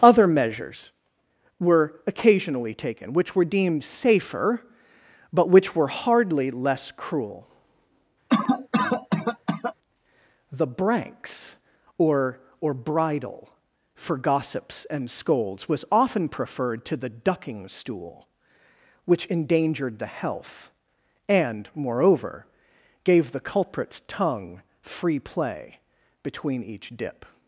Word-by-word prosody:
Other 240 -2 +11
measures 140 -10 -1 0.7
were 160 -2 +4
occasionally 190 - +3
taken 115 - -8
which 180 +3 +1
were 180 -2 +5
deemed 170 -5 +1
safer, 225 - +1 0.7
but 175 -1 +3
which 190 +1 +8
were 155 -3 +3
hardly 170 - +2
less 135 +1 -2
cruel. - - -6 3.0
The 135 - -1
"branks," 190 - -3 0.4
or 135 -6 +2 0.2
or 155 -3 -1
bridle, 150 +1 -3 0.4
for - - -4
gossips 140 +1 -2
and 140 -5 -6
scolds, 105 -5 -2
was 155 -3 -1
often 215 -6 +3
preferred 125 -4 -5
to - - -4
the 125 0 -7
ducking 115 - -4
stool, 90 -6 -11 0.8
which 175 -1 +3
endangered 160 - 0
the - - -6
health, - - -8 0.6
and, 120 - +1
moreover, 145 +6 +2 0.6
gave 175 -5 +5
the - - -5
culprit's - - -3
tongue 90 -1 -3 0.2
free 160 -6 -2
play - - -6 0.5
between 130 -5 -4
each 115 +2 -13
dip. - - -9
150 Hz, 100 wpm, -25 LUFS, 125-180 Hz, 3.0 s, Other